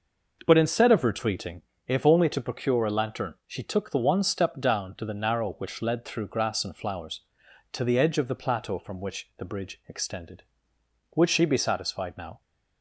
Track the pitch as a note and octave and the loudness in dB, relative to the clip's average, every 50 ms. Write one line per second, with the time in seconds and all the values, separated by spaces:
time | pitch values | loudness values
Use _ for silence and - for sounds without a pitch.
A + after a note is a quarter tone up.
0 | _ _ _ _ _ _ _ _ - - E3 D#3+ D#3+ D3+ - - E3 A#3+ A#3 - | _ _ _ _ _ _ _ _ 4 6 8 8 8 4 4 4 6 8 8 6
1 | - A#2 G#2 - - A2+ F#2+ F2+ - F2 D#2+ - _ _ _ _ _ - B2+ C3 | 6 0 0 2 -2 -2 -2 -2 -6 -10 -10 -10 _ _ _ _ _ -2 -2 4
2 | - D3+ D#3+ F3 F3 D#3 - C#3 A#2 - A#2 - - C#3 B2+ A#2+ A2+ G#2+ G#2 G#2+ | 6 6 6 6 4 2 0 -2 -4 -4 -8 -4 0 0 2 2 2 2 0 0
3 | A2 G#2+ G#2+ - F2 F2 - _ _ _ - - A2+ - - E3+ E3 - - C3+ | -2 -2 -4 -6 -6 -6 -6 _ _ _ -10 -10 -10 -2 -2 -2 -2 0 -2 0
4 | A#2 C3+ E3+ G3 G3 - - - F3 D#3+ - C3+ B2+ B2+ A2+ G#2 F#2+ F#2 G#2 - | 2 2 2 2 0 -2 0 0 0 -2 -2 -2 0 0 0 0 -4 -8 -10 -8
5 | A2+ G#2+ G#2 G#2 G#2+ A2 A#2 A#2 A2+ G2 E2 - F#2+ - - - A2+ A2+ A#2+ B2 | -8 -6 -6 -2 -2 0 0 0 -2 -4 -4 -6 -10 -10 -8 -4 -2 -2 -2 -4
6 | A#2 - - A#2+ G#2 - - A2+ A2 A2 G#2 - - G2 E2+ - - G#2+ G2 F2+ | -6 -8 -6 -6 -6 -4 -2 -2 -2 -2 -2 -4 -6 -6 -8 -8 -6 -6 -6 -6
7 | D#2+ D#2+ - - _ _ _ _ _ - - - _ _ - - B2 A#2+ A#2+ B2 | -8 -10 -14 -14 _ _ _ _ _ -20 -20 -20 _ _ -6 -4 0 2 4 4
8 | C#3+ E3 D#3 D#3+ C3+ A#2+ B2+ - - C3+ A#2+ A2 - - G2 F2 - - G2 F2+ | 2 2 2 -2 -2 -2 -6 -4 -2 -2 -2 -2 -2 -6 -6 -6 -6 -10 -10 -8
9 | F#2+ G2 - - - _ _ - A2 F2+ G#2+ G2 G2 F#2+ - _ _ - - - | -8 -8 -8 -8 -14 _ _ -12 -10 -8 -6 -8 -6 -8 -12 _ _ -16 -8 -8
10 | - - - F#2 F2 - F#2+ - _ _ _ _ _ _ _ _ _ _ _ _ | -8 -6 -8 -10 -10 -14 -18 -20 _ _ _ _ _ _ _ _ _ _ _ _
11 | _ _ _ D#3 E3+ E3+ - - E3+ D3+ C#3 A#2+ - - G2+ F2+ F2+ - - - | _ _ _ 2 2 2 4 2 2 2 2 0 2 0 -2 -2 -4 -8 -6 -6
12 | F#2 F2+ - - E2+ D#2+ E2 - _ _ _ _ _ _ _ _ | -8 -8 -8 -12 -14 -14 -14 -18 _ _ _ _ _ _ _ _